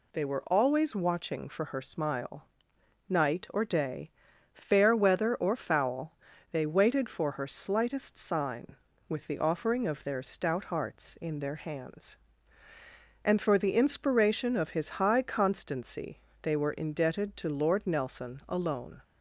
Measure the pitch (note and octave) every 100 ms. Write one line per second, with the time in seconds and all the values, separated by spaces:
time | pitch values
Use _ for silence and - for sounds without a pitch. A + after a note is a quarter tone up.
0 | _ E3 C#3+ C#3 - F#3+ C4 D4+ D#4 G3+
1 | F3 F3 - C3+ C3+ - D3+ C3+ - -
2 | D3+ C3 C3 D3+ _ _ _ _ _ _
3 | _ F3+ D3 E3+ - - A3 E3 C3+ C3+
4 | D3+ _ _ _ _ - - G3+ G#3 A#3
5 | G3 F#3 A3 A#3+ F3+ B3 - D#3 C3 B2+
6 | D#3 _ - - _ E3 D3+ E3+ G#3+ C#4
7 | B3 - D3+ C#3 C#3 - - G#3 A#3+ C4+
8 | - - - E3 C#3+ A#2+ - - _ _
9 | _ D#3 - D3 D#3 E3+ A3+ B3 G#3+ D3
10 | - C3+ - - E3+ E3+ - E3 A#2 -
11 | - - E3 D3 C#3 D3+ E3 C#3+ B2+ -
12 | - - _ _ _ _ - - - -
13 | - _ - G#3+ - G3+ G3 A3 C#4+ -
14 | C#4+ B3 G#3 A3 B3 A#3+ D#3 E3 - -
15 | G3 A#3+ B3+ - G3 G3 - C3 - -
16 | - - _ _ D#3+ D3+ D3 - D#3 D3+
17 | D#3+ F3+ G#3 - E3 C#3+ D3+ G3+ - D#3
18 | C3 - B2 C3+ - F3+ F3 C3+ B2 C3
19 | _ _